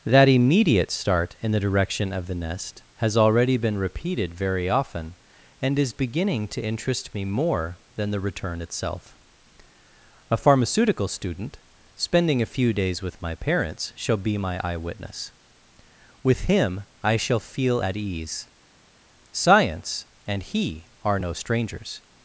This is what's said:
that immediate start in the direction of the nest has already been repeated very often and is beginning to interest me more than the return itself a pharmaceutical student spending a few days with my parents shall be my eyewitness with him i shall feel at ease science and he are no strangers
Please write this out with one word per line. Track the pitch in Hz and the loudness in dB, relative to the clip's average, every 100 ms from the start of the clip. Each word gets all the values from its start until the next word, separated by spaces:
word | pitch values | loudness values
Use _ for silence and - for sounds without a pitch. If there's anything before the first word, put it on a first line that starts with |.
that | 113 135 135 | 6 6 8
immediate | 127 123 185 190 101 82 | 8 6 6 6 4 2
start | - - 90 87 - | -2 0 2 0 -4
in | 110 | -2
the | 107 | 0
direction | 101 98 95 - 98 | 2 2 0 -2 -4
of | 95 | -4
the | 90 | -6
nest | 90 82 90 - - _ - | -6 -6 -6 -10 -16 _ -4
has | 110 | 0
already | 110 110 113 127 127 | 4 6 4 2 2
been | 113 104 | 0 0
repeated | 95 - 175 160 87 | -2 -4 -6 -4 -4
very | 87 95 92 90 | -2 -2 0 0
often | 120 135 85 80 87 _ - - _ | 0 -2 -8 -10 -14 _ -20 -20 _
and | 135 143 | -2 0
is | 135 | -2
beginning | - 131 139 196 127 104 | -2 -4 -2 -2 -2 -4
to | - | -4
interest | 110 110 - 127 - | -4 -4 -4 -6 -6
me | 101 98 | -6 -4
more | 104 165 104 82 87 _ - | -2 0 -2 -4 -8 _ -6
than | 104 | -4
the | 104 | -2
return | 98 - 92 85 | -4 -4 -6 -6
itself | 85 - 87 85 - - _ _ _ - - _ _ _ - - _ | -8 -6 -6 -6 -12 -20 _ _ _ -20 -20 _ _ _ -20 -20 _
a | 117 | 2
pharmaceutical | 147 135 117 - 226 - 98 | 4 6 4 2 2 0 -4
student | - 95 85 120 - _ _ _ - | -4 -6 -6 -10 -12 _ _ _ -12
spending | - 175 170 131 | 0 2 2 0
a | 110 | 0
few | - 123 | 0 2
days | 101 92 90 | 2 0 -2
with | 92 - | -6 -6
my | 85 | -8
parents | 82 - 175 85 82 - | -4 -2 -2 -2 -6 -12
shall | - - 107 | -8 -2 0
be | 101 104 | 0 -2
my | 95 90 | -2 -4
eyewitness | 90 85 85 - - - - _ _ _ _ - _ _ - _ | -4 -4 -6 -8 -12 -12 -14 _ _ _ _ -20 _ _ -20 _
with | 131 127 | 2 2
him | - 196 107 92 - _ | 4 2 2 -2 -8 _
i | 104 113 | 0 0
shall | - 117 | 0 -2
feel | - - 127 120 | -2 -2 0 0
at | 95 101 | -2 -4
ease | 104 85 80 - - _ _ _ _ _ _ _ _ | -6 -6 -8 -10 -14 _ _ _ _ _ _ _ _
science | - 165 208 127 85 - - - _ - | -2 4 4 4 -4 -10 -12 -14 _ -6
and | 101 | -6
he | - 214 170 78 - _ | -4 -4 -4 -6 -16 _
are | 104 98 | -2 0
no | 90 | -2
strangers | 82 - 117 113 - - - _ _ | -6 -2 -2 -2 -8 -12 -16 _ _